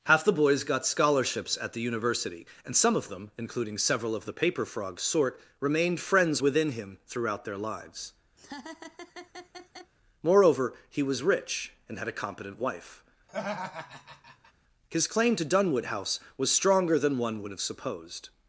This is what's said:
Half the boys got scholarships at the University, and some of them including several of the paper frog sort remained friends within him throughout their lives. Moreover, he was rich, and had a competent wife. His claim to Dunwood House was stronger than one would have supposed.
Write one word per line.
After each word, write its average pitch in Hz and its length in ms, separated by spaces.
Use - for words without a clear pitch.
Half 156 180
the 214 100
boys 143 300
got 131 220
scholarships 139 760
at 110 120
the 117 80
University, 113 680
and 143 100
some 226 200
of 139 120
them 101 300
including 110 400
several 113 380
of 101 100
the 107 80
paper 160 320
frog 95 340
sort 135 400
remained 160 400
friends 170 420
within 143 320
him 98 340
throughout 110 400
their 101 120
lives. 98 560
Moreover, 156 520
he 147 140
was 135 200
rich, - 520
and 107 120
had 110 100
a - 80
competent 98 420
wife. 107 440
His 160 200
claim 226 300
to 170 80
Dunwood 165 400
House 104 340
was 135 140
stronger 180 500
than 139 180
one 110 240
would 101 100
have 92 100
supposed. - 680